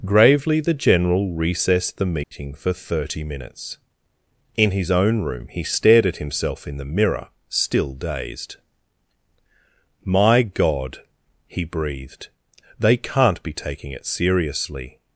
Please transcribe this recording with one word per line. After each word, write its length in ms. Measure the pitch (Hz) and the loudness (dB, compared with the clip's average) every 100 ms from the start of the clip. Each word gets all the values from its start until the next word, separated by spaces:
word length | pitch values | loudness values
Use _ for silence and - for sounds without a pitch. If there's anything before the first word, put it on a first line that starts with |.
Gravely 580 | 95 104 120 143 156 156 | 4 6 8 6 2 0
the 120 | 151 | 0
general 560 | 147 123 90 87 90 98 | 0 4 4 4 2 0
recessed 680 | 85 82 90 - 90 - - | 0 -2 0 2 2 0 -4
the 100 | 95 | -2
meeting 480 | 80 73 - 71 | -2 -6 -10 -12
for 180 | 71 92 | -4 -4
thirty 500 | 90 - 82 69 78 | -4 -4 -4 -4 -6
minutes. 540 | 76 69 60 - - - _ _ _ _ _ _ _ | -8 -8 -10 -14 -16 -16 _ _ _ _ _ _ _
In 160 | - 107 | 0 2
his 180 | 98 85 | 2 0
own 320 | 90 101 113 | 2 2 0
room, 260 | 78 62 58 | -4 -6 -8
he 160 | 85 | -8
stared 420 | 80 - 110 117 98 | -6 2 6 6 4
at 100 | - | -4
himself 500 | 73 - 78 69 - | -8 -4 -4 -4 -10
in 100 | 71 | -8
the 80 | |
mirror, 420 | 69 85 104 64 - _ _ | -6 0 0 -2 -8 _ _
still 440 | - - 113 73 | -6 -2 -2 -2
dazed. 640 | 65 78 69 60 57 - - _ _ _ _ _ _ _ _ _ _ _ _ _ _ | -6 -6 -6 -8 -12 -16 -18 _ _ _ _ _ _ _ _ _ _ _ _ _ _
"My 380 | - 92 107 120 | 0 4 6 4
God!" 580 | 113 - 85 71 67 - _ _ _ _ _ | 2 0 0 0 -6 -10 _ _ _ _ _
he 160 | - | -8
breathed. 640 | 82 85 76 69 67 - - _ _ _ _ - | -6 -4 -4 -6 -12 -18 -20 _ _ _ _ -2
"They 180 | 110 123 | 2 2
can't 460 | - 135 120 87 | 0 2 2 2
be 100 | 82 | -8
taking 380 | 73 - 71 71 | -8 -8 -8 -10
it 160 | 65 - | -10 -8
seriously!" 920 | - 87 92 78 69 - 69 64 _ _ | -2 0 2 0 -6 -8 -10 -12 _ _